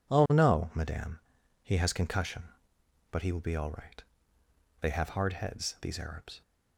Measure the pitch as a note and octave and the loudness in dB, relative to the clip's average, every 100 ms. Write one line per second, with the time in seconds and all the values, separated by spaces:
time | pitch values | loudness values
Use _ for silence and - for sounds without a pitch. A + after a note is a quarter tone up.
0 | _ C#3 D3 D3+ D#3 D#2+ E2 E2+ D2+ D2+ | _ 4 6 8 8 6 2 -2 -2 -4
1 | D2+ D#2 _ _ _ _ - F#2+ F2 - | -6 -10 _ _ _ _ -2 0 2 0
2 | E2+ - E2+ - E2+ _ _ _ _ _ | -2 -2 -4 -8 -14 _ _ _ _ _
3 | _ E2 F2+ E2+ E2 D#2+ D2+ - - - | _ -4 -4 -4 -4 -4 -4 -8 -14 -20
4 | - _ _ _ _ _ _ _ D#2+ E2 | -20 _ _ _ _ _ _ _ -2 -2
5 | E2 - G2 F2+ G#2 - - - E2+ D#2+ | -2 -2 -2 -2 -8 -6 -8 -6 -8 -8
6 | D2+ D#2 - - _ _ _ | -10 -12 -16 -20 _ _ _